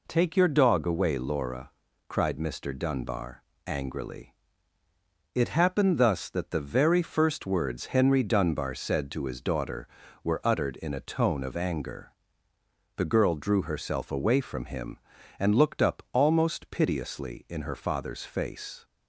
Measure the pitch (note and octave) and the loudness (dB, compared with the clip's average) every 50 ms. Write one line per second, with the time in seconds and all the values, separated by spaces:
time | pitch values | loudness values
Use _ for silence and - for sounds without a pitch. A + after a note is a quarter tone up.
0 | _ - - D#3+ F#3 D#3+ - F#3 F#3 E3+ C#3 D3 C3+ A#2+ G2 E2 D2+ F2+ E2+ E2 | _ -2 0 0 0 2 4 4 4 4 6 6 6 6 6 4 2 0 2 2
1 | F#2 E2 C#2+ B1+ B1+ C2+ D2+ D2 C2 B1+ B1 B1+ C2 - _ _ _ _ _ _ | 2 2 2 0 0 0 0 0 0 -2 -4 -8 -10 -14 _ _ _ _ _ _
2 | _ _ - A2 E2+ D#2 D2 C#2 D#2+ D#2 D2 - - C#2+ C2+ C2+ E2+ D#2+ D2 C2 | _ _ -2 0 0 0 0 0 -2 -4 -4 -4 -6 -6 -4 -2 -4 -2 -2 -2
3 | A#1 B1 B1 A#1 A#1 B1 B1+ - _ _ _ _ _ - D#2+ C#2 C2+ C2+ C2 C#2 | -4 -4 -6 -6 -6 -10 -12 -16 _ _ _ _ _ -4 -4 -2 -4 -4 -4 -6
4 | A#1+ G#1 G1+ G1+ - - _ _ _ _ _ _ _ _ _ _ _ _ _ _ | -8 -8 -10 -12 -14 -16 _ _ _ _ _ _ _ _ _ _ _ _ _ _
5 | _ _ _ _ _ _ _ B2 B2 - - D#3 F3 F#3 - G#3+ G3 G3 F3 A#2+ | _ _ _ _ _ _ _ 0 0 2 2 2 2 2 2 2 4 4 4 6
6 | B2+ A2 F#2+ - - - - F#2 E2 _ - D#2+ C#2+ C#2 D#2+ B2+ D3 D#3+ F3 F3+ | 4 4 4 0 -4 -4 -4 -4 -4 _ -2 -4 -2 0 0 2 4 4 4 2
7 | E3 - - - D#3+ D#3+ D3+ - - F#2+ F#2+ F2+ D2 C2 B1+ A#1+ - - - B2+ | 0 0 0 0 0 0 0 -4 -4 -2 0 0 0 -2 -4 -6 -10 -2 2 4
8 | C3 C3+ C3+ C3+ A#2+ G2 A#2 G#2 F#2+ F2 D2+ C#2+ C#2 C2+ C2 - - - F#2 D#2 | 4 4 4 2 2 2 2 2 4 2 2 0 -2 -4 -4 -6 -2 0 0 0
9 | D2 C#2 - E2 C#2 C2 B1 B1+ - F#2 E2 D2+ C#2 C2 B1 A#1+ A#1+ _ - - | 0 -2 -6 -4 -4 -4 -6 -4 -2 -2 0 0 -2 -4 -6 -8 -10 _ -20 -20
10 | - - - - _ E2 D#2+ - - A#2 A2+ E2+ D2 C#2 B1+ - - D2+ C#2+ D2+ | -20 -20 -20 -6 _ -2 -2 0 2 0 0 2 0 -4 -4 -6 -6 -4 -4 -6
11 | - - - - B2 G2+ D#2 C#2 C2+ C2 B1 E2 F2+ F#2 E2+ D#2 - C2 A1 G1+ | -6 -8 -2 0 0 0 0 0 -4 -4 -4 -4 -2 -2 -2 -2 -4 -6 -8 -10
12 | - - _ _ _ _ _ _ _ _ _ _ _ _ _ _ _ _ _ - | -14 -18 _ _ _ _ _ _ _ _ _ _ _ _ _ _ _ _ _ -4
13 | F#2 D#2 A2+ A2+ G#2+ F#2 E2+ D2 - G2+ G#2 G2 D#2 D#2 D#2 C#2+ - - D2+ C2+ | -2 2 4 4 4 4 2 0 0 2 2 2 2 0 -4 -4 -2 -4 -4 -4
14 | B1+ - C#2+ C#2 C#2+ G#2+ B2 C#3 - - - C2 B1 - C2+ B1+ A#1 A1+ A1+ _ | -2 -2 -4 -2 0 2 0 0 -2 -4 -6 -8 -6 -6 -6 -6 -6 -8 -10 _
15 | _ _ - - - - - - G2+ G2+ G#2 A#2 D3+ D3 - - A#2+ F#2 - - | _ _ -20 -20 -20 -20 -8 0 2 2 6 4 4 2 4 2 2 2 2 -2
16 | - _ - B2 C#3+ D3+ E3 E3 D#3+ E3 - - - _ - - E3 - D#2+ C2 | -18 _ 0 2 2 4 4 2 0 0 -4 -8 -12 _ -2 -2 0 0 0 -4
17 | B1 - - - C2+ B1+ A#1 A1+ - _ E2+ E2 D2 D2 C#2+ - - F#2 D#2 C#2 | -4 -8 -8 -8 -8 -8 -8 -12 -12 _ -6 -6 -4 -4 -6 -4 -4 -2 -2 -2
18 | C2+ C2 A#1 - - - - F#2+ D#2+ A#1+ G#1+ - - - - - - _ _ _ | -4 -6 -8 -10 -12 -6 -4 -4 -4 -4 -6 -10 -12 -14 -14 -16 -20 _ _ _
19 | _ | _